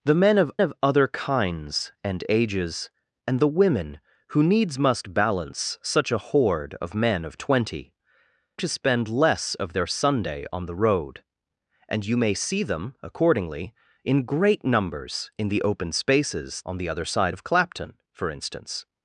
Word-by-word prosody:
The 150 +2 +5
men 200 +4 +6
of 165 -8 +3
of 170 -8 +2
other 140 -1 +5
kinds 90 - -2
and 95 -3 -4
ages, 100 -7 0 0.3
and 125 +1 0
the 150 - +6
women, 145 - +2 0.3
who 150 0 +3
needs 185 - +3
must 125 -9 +1
balance 95 -9 0
such - - +1
a - - +1
horde - - +1
of - - -8
men 105 -6 +1
of 75 - -12
twenty, 115 - -1 0.7
to - - -2
spend 120 -4 +1
less 140 +8 +2
of - - -6
their - - 0
Sunday 110 - 0
on 90 -1 -6
the 85 - -8
road, 100 - 0 0.6
and 110 -2 -3
you 120 - +1
may 110 -4 +3
see 195 - -1
them, 135 - -5
accordingly, 100 - 0 0.3
in 135 +2 +3
great 195 - +2
numbers 105 -8 -1
in 105 -1 -2
the 105 - 0
open 95 -4 -2
spaces 135 - 0
on 95 - -6
the 90 -2 -4
other 80 - -4
side - - +1
of - - -13
Clapton, - - 0 0.2
for - - -4
instance. - - -8
115 Hz, 165 wpm, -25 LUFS, 90-140 Hz, 0.7 s, men